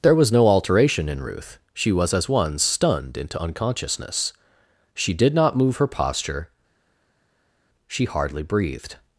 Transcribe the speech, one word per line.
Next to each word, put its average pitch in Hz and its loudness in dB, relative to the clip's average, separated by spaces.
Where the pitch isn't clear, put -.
There 139 6
was 147 4
no 117 6
alteration 98 4
in 69 -6
Ruth; - -12
she - -2
was 87 0
as 110 0
one 85 0
stunned 71 0
into - -8
unconsciousness; - -6
she - -4
did 117 4
not 156 2
move 131 2
her 143 2
posture, - -4
she - -2
hardly 73 -4
breathed. 85 -4